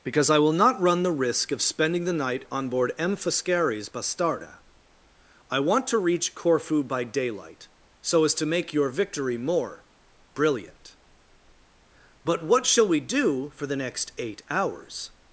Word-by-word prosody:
"Because 145 +3 +2
I 155 -1 +6
will 150 +1 +5
not 195 +6 +4
run 175 0 +3
the 180 - +1
risk 130 -6 0
of - - -3
spending 170 +2 +1
the 180 - -1
night 130 -5 -3
on 135 -1 -4
board 125 0 0
M. 175 +5 -1
Foscari's 170 - 0
bastarda. - - -3 0.9
I 130 - +1
want 255 - +2
to 230 - +2
reach 175 -3 0
Corfu 155 -3 +1
by 130 -1 -3
daylight, 120 -4 -6 0.3
so 165 -2 +3
as 155 0 +3
to 155 - -1
make 170 +1 -2
your 145 -2 +1
victory 140 -6 -3
more 150 +9 -3 0.5
brilliant." - - -2 1.3
"But 165 0 -1
what 255 +10 +4
shall 230 -3 +6
we 160 -5 +2
do 145 - -1
for 145 0 -7
the 140 0 -4
next 130 -3 -4
eight 110 -4 -8
hours?" - - -4
155 Hz, 160 wpm, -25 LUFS, 135-175 Hz, 1.3 s, I